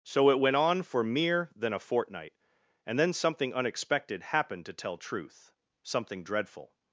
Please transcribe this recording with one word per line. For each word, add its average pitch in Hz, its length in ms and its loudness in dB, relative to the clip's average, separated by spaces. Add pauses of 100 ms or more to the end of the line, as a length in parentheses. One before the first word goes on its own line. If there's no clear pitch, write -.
So 139 260 6
it 135 100 6
went 135 160 4
on 170 280 2
for 123 200 0
mere 165 520 0
than 110 180 -2
a 98 60 -4
fortnight, 92 540 -4 (520)
and - 140 -2
then 175 140 2
something 151 400 -2
unexpected 123 720 -2
happened 101 420 -2
to 98 80 -10
tell 90 240 -8
truth, - 580 -10 (300)
something 104 400 -6
dreadful. 95 500 -6 (200)